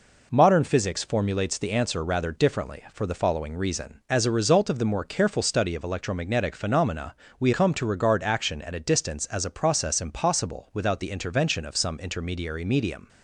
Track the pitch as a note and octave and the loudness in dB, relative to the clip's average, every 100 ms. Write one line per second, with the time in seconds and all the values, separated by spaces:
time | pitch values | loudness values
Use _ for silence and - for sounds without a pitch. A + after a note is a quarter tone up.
0 | _ _ _ B2 F3 F3+ C#3 C#3 G2+ E2+ | _ _ _ 6 8 6 4 2 2 -4
1 | - A2+ G2+ G2 F#2+ - F#2+ A2+ A#2+ E2+ | -2 0 2 0 0 -2 -2 0 0 -2
2 | D#2+ F2+ E2 D#2+ D3 - C#2 C#2+ - - | 0 0 0 2 2 2 -6 -12 -18 -6
3 | G2 E2+ G2 E2 D2+ E2 F#2+ D#2+ C2 D2 | -6 0 0 0 -4 -2 -2 -2 -8 -16
4 | _ C3 A#2 A2+ G#2 F3 G#3 C3+ A2+ G2+ | _ 0 2 2 4 4 4 0 0 0
5 | - - G#3 - - B2+ F#2+ E2 F2 F#2 | -4 0 2 2 0 0 0 -2 -4 -6
6 | - F2+ E2+ A#2+ F2+ - G#2 C#3 D3 D#2 | -4 -4 -2 -2 -2 -4 0 2 0 -2
7 | C#2 - - _ B2+ A#2+ F#3+ - A#2 F#2+ | -8 -14 -20 _ 0 4 2 2 -2 0
8 | A2+ G#2+ F#2 A2+ - D2+ D#2+ E2+ D#2+ D#3 | 2 2 2 -2 -2 -6 -8 -6 0 0
9 | - D2 - G2+ F2+ - D#3+ D#3 E2 - | 0 -8 -6 -4 -4 -2 0 0 -2 -4
10 | E2 - E3+ F3 G2 C#2 - G#2 G2+ F#2+ | -4 -2 0 0 -4 -8 -8 -2 -2 -2
11 | F#2+ F#2+ F2+ G#2 D#3 - D2+ - F2+ D#2 | -4 -6 -2 0 0 -2 -4 -4 -4 -4
12 | F2+ F2 E2+ F2 E2 D#2 F2+ C3+ G#2 B1+ | -6 -6 -4 -6 -6 -4 0 0 0 -6
13 | G1+ _ | -16 _